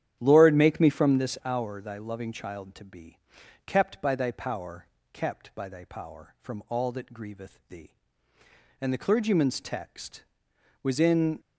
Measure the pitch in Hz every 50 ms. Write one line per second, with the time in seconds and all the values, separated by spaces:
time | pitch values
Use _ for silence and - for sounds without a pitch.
0 | _ _ _ _ 120 131 147 156 160 160 151 147 147 160 151 - 165 151 - -
1 | 151 143 135 131 131 123 - - _ 131 127 123 117 104 101 101 101 107 101 104
2 | 107 113 113 113 120 113 113 - - 101 101 101 98 98 - - 101 95 92 87
3 | 82 80 _ _ _ _ _ - - - _ _ _ - - 196 185 - - _
4 | - 139 135 127 127 123 117 - - 131 117 98 87 87 85 87 - _ _ _
5 | _ _ - - 165 139 104 _ - - _ 110 101 98 92 90 90 _ - 113
6 | 87 80 78 78 78 - _ _ _ - 117 104 - _ 120 120 127 123 120 131
7 | 120 _ 117 113 110 104 101 95 95 92 _ _ _ _ 90 85 78 - _ _
8 | _ _ _ _ _ _ _ _ _ _ _ _ _ _ _ _ 135 131 131 127
9 | - - 208 240 214 220 208 165 147 131 - - - - - 95 82 _ _ -
10 | - - - - _ _ _ _ _ _ _ _ _ _ _ _ - 135 127 131
11 | 160 170 170 165 160 160 156 - _ _ _